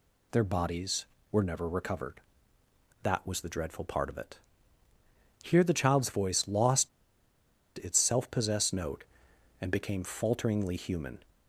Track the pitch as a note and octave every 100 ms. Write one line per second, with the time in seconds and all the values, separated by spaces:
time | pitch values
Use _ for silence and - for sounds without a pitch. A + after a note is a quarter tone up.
0 | _ _ _ A#2+ G2+ F#2+ E2+ E2+ F#2+ -
1 | - _ _ G#2 F#2 D#2+ E2+ F2 - F2+
2 | C2 - _ _ _ _ _ _ _ _
3 | G#2 F#2+ - F#2 E2+ E2 D#2+ - E2 -
4 | C#2 C2+ - - _ _ _ _ _ _
5 | _ _ _ _ - E3+ F3 E3 C3+ C#3
6 | B2 - G2 F#2 - G2+ A#2+ C3 - _
7 | _ _ _ _ _ _ _ - F2+ -
8 | - B2 - - G#2+ G#2 - F#2+ D#2+ -
9 | - - - _ _ _ F#2 G2 - G2
10 | F2 - A2 A#2+ A#2 G#2 F#2+ F2+ - F2+
11 | C2+ A#1+ - _